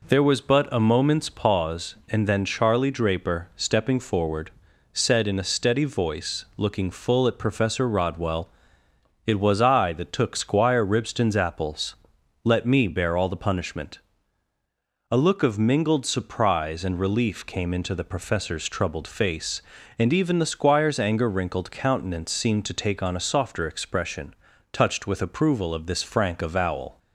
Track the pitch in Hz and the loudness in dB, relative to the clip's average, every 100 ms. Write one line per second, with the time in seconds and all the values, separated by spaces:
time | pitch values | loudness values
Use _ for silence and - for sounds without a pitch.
0 | - 135 143 135 - 139 143 120 110 120 | 4 4 4 2 4 4 4 2 4 4
1 | 143 156 - - 110 95 80 82 - - | 4 2 -2 -2 2 2 0 -4 -10 -16
2 | - 110 104 101 98 - 113 117 135 127 | -2 0 2 2 0 2 2 4 0 0
3 | 110 92 92 85 87 - - 110 120 127 | 0 0 -2 -4 -6 -10 -2 0 0 -2
4 | - 92 80 78 80 - _ _ _ - | 0 -2 -2 -4 -8 -16 _ _ _ -4
5 | - 117 104 95 92 - 123 123 147 117 | 2 2 2 -2 -2 -2 0 0 -2 -2
6 | 85 78 - - - - 104 - 92 - | -2 -4 -8 -10 -10 -4 -4 -2 -4 -4
7 | - 123 127 - 110 - 110 - 127 101 | 0 2 2 0 -6 0 -2 0 0 0
8 | 85 80 82 82 85 _ _ _ _ _ | 0 -2 -4 -4 -6 _ _ _ _ _
9 | _ _ - 104 104 101 123 131 90 82 | _ _ -2 2 2 4 4 4 2 -2
10 | 87 - 113 - - 101 120 123 98 110 | -8 -2 -2 -2 0 2 4 2 2 0
11 | 113 - 113 101 87 - 78 76 - - | -2 0 2 2 0 -2 -6 -4 -10 -10
12 | _ _ _ _ 113 113 117 135 104 92 | _ _ _ _ 2 2 4 2 2 0
13 | 85 87 92 90 101 92 82 82 73 - | 0 0 0 0 -2 -2 -4 -10 -12 -14
14 | _ _ _ _ _ _ _ _ _ _ | _ _ _ _ _ _ _ _ _ _
15 | _ 120 165 190 135 104 110 143 156 156 | _ 2 2 4 0 4 2 4 2 0
16 | 123 131 - - 107 85 78 82 92 90 | 0 -6 -6 0 2 2 -2 -4 -4 -2
17 | 95 107 117 - - 95 87 90 85 90 | 0 0 -2 -4 -8 -4 -2 -2 -2 -6
18 | 85 87 - 104 - 82 - - 92 80 | -4 -8 -2 -4 -2 -6 -6 -2 -2 -2
19 | - - 101 80 - - - - - - | -10 -2 -2 -2 -8 -10 -12 -20 -16 0
20 | 117 180 175 175 160 - 143 147 156 139 | 2 2 2 0 0 2 2 4 2 0
21 | 104 110 120 95 90 92 90 - 135 131 | 0 2 0 0 -2 -4 -6 -4 -2 0
22 | 95 85 82 - 117 104 98 95 107 98 | -2 -6 -6 -2 0 0 -2 -4 -4 -2
23 | 92 90 - 143 127 - 80 - - 95 | -4 -4 -2 -2 -2 -4 -6 -6 -6 -4
24 | - - 73 _ _ _ _ - 117 - | -4 -8 -12 _ _ _ _ 0 0 0
25 | - 98 90 - 156 127 87 82 82 87 | -6 -4 -4 0 0 2 -2 -4 -4 -6
26 | - 117 95 82 82 92 87 69 64 - | -2 0 0 -2 -4 0 0 -2 -8 -14
27 | _ | _